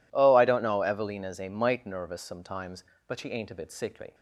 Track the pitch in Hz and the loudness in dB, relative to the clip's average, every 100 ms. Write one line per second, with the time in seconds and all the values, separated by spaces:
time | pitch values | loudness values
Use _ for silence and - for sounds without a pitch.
0 | _ - 139 123 123 123 110 101 92 104 | _ 4 8 8 6 4 0 0 0 -2
1 | 104 101 95 90 95 104 120 123 104 95 | -4 -6 -8 -8 -8 0 0 0 -6 -8
2 | 87 87 - 90 90 95 92 90 _ _ | -8 -10 -12 -14 -10 -10 -10 -14 _ _
3 | _ 127 147 120 104 90 80 - 110 - | _ -10 -8 -8 -8 -12 -14 -8 -10 -10
4 | - _ | -20 _